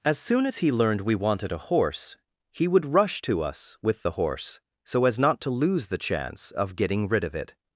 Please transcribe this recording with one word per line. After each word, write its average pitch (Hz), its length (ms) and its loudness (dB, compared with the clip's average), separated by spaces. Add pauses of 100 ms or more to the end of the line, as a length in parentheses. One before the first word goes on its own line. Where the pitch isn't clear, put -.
As 151 140 2
soon 262 300 0
as 269 140 -2
he 156 120 4
learned 110 300 2
we 107 140 2
wanted 101 360 0
a 87 60 -4
horse 90 600 -2 (340)
he 170 160 -2
would 175 180 4
rush 180 360 2
to 87 220 0
us - 400 -6
with 107 180 0
the 85 120 0
horse, - 480 -2 (220)
so 123 220 0
as 120 140 2
not 143 220 2
to 139 100 -4
lose 139 360 0
the 95 120 -4
chance - 520 -4
of 95 240 -2
getting 98 320 0
rid 101 160 2
of 80 120 -6
it. 76 200 -8 (200)